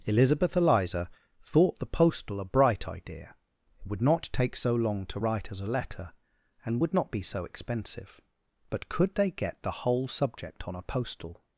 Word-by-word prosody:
Elizabeth 140 - +3
Eliza 95 - +3 0.3
thought 170 +4 +3
the - - -6
postal 165 -11 +3
a 100 - -6
bright 120 +2 +3
idea. - - -12 0.4
It - - -18
would 105 +2 -7
not 155 +6 +3
take 125 -1 -1
so 120 - +5
long 105 -5 -1
to 100 - -7
write 110 -1 -3
as 100 - -5
a 100 +3 -6
letter, 105 - -6 0.5
and 115 +1 -2
would 165 +3 0
not 185 -2 0
be 105 -4 -4
so 90 - +2
expensive. 115 -4 -6 0.5
But - - -6
could 185 +3 0
they 200 -1 +2
get - - -7
the - - -6
whole 125 +1 0
subject 135 -2 -3
on 90 - -8
a 90 - -10
postal? 110 -9 -3
120 Hz, 180 wpm, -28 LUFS, 100-145 Hz, 0.5 s, so